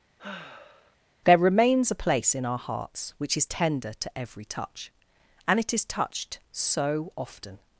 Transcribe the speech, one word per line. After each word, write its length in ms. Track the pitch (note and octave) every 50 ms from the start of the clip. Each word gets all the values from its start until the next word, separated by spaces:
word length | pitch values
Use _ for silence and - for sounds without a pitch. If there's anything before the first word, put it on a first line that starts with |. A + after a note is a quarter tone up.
| _ _ _ _ - G#3 G3 F3 D#3+ - - - - - - - _ _ _ _ _ _ _ _ -
There 120 | F3 F3
remains 520 | E3+ F3 F#3+ F#3 G#3 A#3 B3 C4 C4 B3 -
a 60 | G3+
place 380 | - - F3 D3 A#2+ - - -
in 100 | C3+ B2+
our 140 | A#2+ B2
hearts 560 | A#2+ - - A2+ A2+ A2 - _ - - - -
which 220 | _ D3 C#3 -
is 80 | D#3 -
tender 500 | _ - - E3+ D#3+ D3+ C3 A#2+ G#2+ G#2
to 260 | _ - - _ C3
every 260 | B2 - - G#2 G#2+
touch, 460 | _ - - - - _ - - - _ _ _ _ _ _ _ _ _ _ _
and 120 | - F#3 A3+
it 120 | A3 -
is 140 | - G#3+ -
touched 540 | - - G#3 D3+ - - - - _ - - _ _
so 600 | - - - - - D#3+ C#3+ C#3+ D3+ D#3 D#3 F3 _
often. 460 | - C3 - - - - G2 F#2 G2+ _ _ _